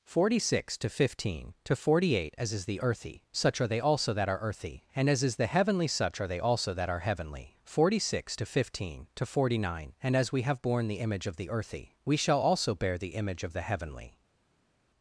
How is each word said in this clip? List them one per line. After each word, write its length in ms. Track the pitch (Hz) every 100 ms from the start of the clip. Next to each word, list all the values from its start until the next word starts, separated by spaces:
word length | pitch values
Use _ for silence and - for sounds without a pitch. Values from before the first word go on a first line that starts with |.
Forty 460 | - 165 202 233 -
six 280 | 120 - -
to 100 | 113
fifteen 640 | - 135 - 110 78 62 -
to 120 | -
forty 300 | 139 - 160
eight 300 | 185 107 78
As 180 | - 113
is 120 | 107
the 160 | 92 95
earthy, 420 | 127 113 - - _
such 300 | - 139 -
are 60 | 120
they 120 | 113
also 340 | 143 151 -
that 160 | 107 98
are 100 | 95
earthy: 440 | 110 95 82 65 _
and 120 | 139 135
as 140 | 135
is 140 | 131
the 100 | 113
heavenly, 420 | 117 170 202 190 160
such 320 | - 92 -
are 80 | 95
they 120 | 87
also 340 | 117 120 -
that 160 | 90 90
are 120 | 87
heavenly. 580 | 98 98 80 69 - _
Forty 460 | - - 170 214 -
six 260 | - -
to 100 | -
fifteen 640 | 113 139 123 - 92 71 113
to 100 | -
forty 380 | 123 143 131 117
nine 320 | 95 85 71 -
And 140 | 131
as 160 | 131 127
we 120 | 135
have 180 | 123 135
borne 260 | 127 120 113
the 120 | 104
image 280 | 113 101 104
of 80 |
the 140 | 87 -
earthy, 480 | 113 101 - - _
we 100 | -
shall 240 | 147 - 143
also 360 | 147 185 -
bear 220 | 101 98 90
the 180 | 95
image 280 | 110 101 87
of 80 | 90
the 120 | 87
heavenly. 540 | 85 95 82 65 - _ _ _ _ _ _ _ _ _